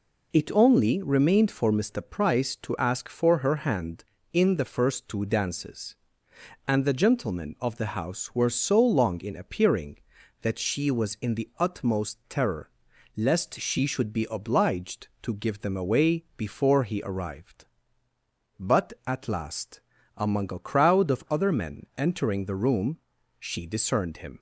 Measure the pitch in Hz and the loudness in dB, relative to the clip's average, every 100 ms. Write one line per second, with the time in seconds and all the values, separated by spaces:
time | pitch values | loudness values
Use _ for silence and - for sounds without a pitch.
0 | _ _ _ 160 - 214 247 220 107 175 | _ _ _ 0 2 4 6 6 4 0
1 | 160 139 147 202 214 - 113 107 - - | 0 2 4 4 2 2 2 2 0 -6
2 | - - 202 127 135 - - - 123 127 | -8 -2 0 0 -2 -8 -8 -2 -2 -2
3 | - - 165 165 135 147 151 98 82 85 | -6 0 2 4 2 0 -2 -2 -4 -10
4 | - _ _ 170 185 175 123 - 127 - | -18 _ _ 2 2 2 -2 0 0 0
5 | - 104 101 107 95 - - 107 - - | -6 -4 0 0 0 -4 -12 -14 -16 -18
6 | _ _ _ - - - - 135 139 131 | _ _ _ -20 -20 -10 0 2 2 2
7 | 208 247 113 90 78 - 123 - 107 92 | 4 4 0 -4 -6 -4 -6 -2 -4 -4
8 | 85 - - 120 120 - - 208 247 165 | -6 -8 -6 0 0 0 2 4 4 4
9 | 113 87 101 85 - - 214 107 73 - | 2 0 -6 -10 -12 2 2 2 -4 -14
10 | _ _ - _ 113 113 - - 143 120 | _ _ -20 _ -4 -2 -6 -2 0 0
11 | 104 - 123 113 110 _ 180 - 123 107 | -2 -2 -4 -4 -6 _ -2 0 0 0
12 | 107 - _ - 120 78 - _ _ _ | -2 -8 _ -2 -2 -2 -10 _ _ _
13 | _ - 113 175 - - - - 143 - | _ -2 0 0 -2 -10 -4 -2 -2 0
14 | 110 110 110 107 104 135 202 92 92 - | -2 -2 -2 -6 0 0 2 -2 -6 -16
15 | - _ - 104 110 104 104 95 90 120 | -18 _ -8 -4 -4 -4 -4 -4 0 2
16 | 160 170 _ - 107 - 135 139 110 104 | 2 0 _ -8 -8 0 4 4 2 -4
17 | 98 92 87 71 - - _ _ _ _ | -4 -6 -6 -10 -18 -20 _ _ _ _
18 | _ _ _ _ _ _ 95 143 - - | _ _ _ _ _ _ 2 2 2 -12
19 | - 131 - 92 78 - - - _ _ | -8 -6 -4 -6 -6 -12 -14 -18 _ _
20 | _ - 104 101 98 92 - 139 156 190 | _ -4 -2 -2 -2 -8 -2 2 4 4
21 | 165 131 - 151 196 143 80 73 - - | 2 -2 -2 -2 0 0 -4 -10 -14 -2
22 | 151 180 123 98 95 98 123 110 107 160 | -2 0 -2 -2 -2 -2 0 2 0 -4
23 | _ _ _ _ - - 82 107 - 120 | _ _ _ _ -10 -10 -6 -6 -2 -2
24 | 87 78 73 64 | -2 -8 -14 -14